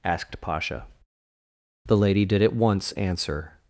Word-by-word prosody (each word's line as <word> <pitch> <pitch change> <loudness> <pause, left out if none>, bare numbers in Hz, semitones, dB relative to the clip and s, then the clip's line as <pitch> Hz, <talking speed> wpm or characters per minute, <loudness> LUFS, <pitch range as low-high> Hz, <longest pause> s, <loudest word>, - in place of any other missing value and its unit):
asked - - -4
Pasha. - - -5 1.0
The 110 - +4
lady 100 0 +4
did 100 +1 +1
at 110 - +4
once 110 -4 +1
answer. 80 -5 -5
100 Hz, 130 wpm, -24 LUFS, 90-105 Hz, 1.0 s, The